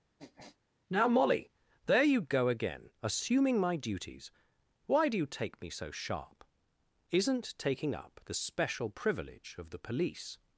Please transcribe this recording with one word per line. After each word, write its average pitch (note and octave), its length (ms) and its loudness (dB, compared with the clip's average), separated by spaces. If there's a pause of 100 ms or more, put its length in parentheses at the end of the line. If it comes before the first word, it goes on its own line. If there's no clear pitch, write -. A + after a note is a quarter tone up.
(880)
"Now G#3+ 200 4
Molly, B3 420 4 (360)
there A3+ 180 6
you C4+ 180 4
go C3 260 2
again, G#2+ 420 -2 (120)
assuming B3 580 2
my F3 160 2
duties! F#2+ 540 -6 (560)
Why D4+ 220 4
do A3+ 100 0
you D3+ 80 0
take - 340 -6
me F2 100 -8
so D#2+ 200 -8
sharp? - 540 -8 (680)
Isn't A#3 480 0
taking C#3 360 -2
up - 320 -12
the F#2+ 80 -8
special - 560 -4
privilege G2+ 680 -6
of E2 120 -12
the - 80 -10
police?" - 600 -4 (200)